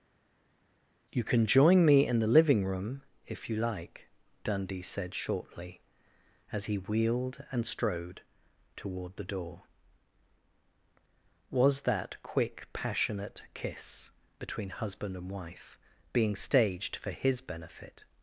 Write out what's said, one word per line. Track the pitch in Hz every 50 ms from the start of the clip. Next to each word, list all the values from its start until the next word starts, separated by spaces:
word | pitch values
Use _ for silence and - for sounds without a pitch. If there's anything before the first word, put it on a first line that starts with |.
| _ _ _ _ _ _ _ _ _ _ _ _ _ _ _ _ _ _ _ _ _ _
"You | - 123 110
can | - - 117 113
join | 104 - 131 139 165 190 185 170
me | 156 143 139 135
in | 123 120 113
the | 113
living | 110 120 156 165 156 131 104 95
room, | 95 95 92 95 110 135 135 - _ _ _ _
if | - 113 - - -
you | 113
like," | 107 113 117 110 87 85 - _ - - _ _ _ _ _ _ _
Dundee | _ 113 101 98 98 90 98 92
said | 90 - - - 90 90 -
shortly, | - - - 104 92 - - - - 85 90 92 _ _ _ _ _ _ _ _ _ _ _ _ _ _ _
as | - 104 -
he | - 104
wheeled | 98 92 - 107 110 113 113 120 123 127 127 127 - - -
and | - 123 113
strode | - - - - 107 90 85 85 87 90 - - _ _ _ _ _ _ _ _ _ _
toward | - - 101 92 92 90 90 95
the | - 95
door. | - 98 95 87 85 - 87 - _ _ _ _ _ _ _ _ _ _ _ _ _ _ _ _ _ _ _ _ _ _ _ _ _ _ _ _ _ _ _ _ _ _ _ _ _
Was | - 127 127 143 135 -
that | - 127 110 92 - - - -
quick, | - - - 135 120 107 - - - _ _
passionate | - - 120 104 - - - 107 98 101 - - - - - _
kiss | - - 104 87 - - - - - - - _ _ _ _ _ _
between | - - - - 101 95
husband | - - 117 104 - - 107 98 92
and | 92 90 92
wife | 98 98 87 82 87 - - - - _ _ _ _ _ _ _
being | - 123 110 107 104
staged | - - - - 131 113 101 92 87 - - -
for | - - 101
his | 85 - - 135 131 123
benefit? | - - 82 82 82 82 - - 101 95 _ - - _ _ _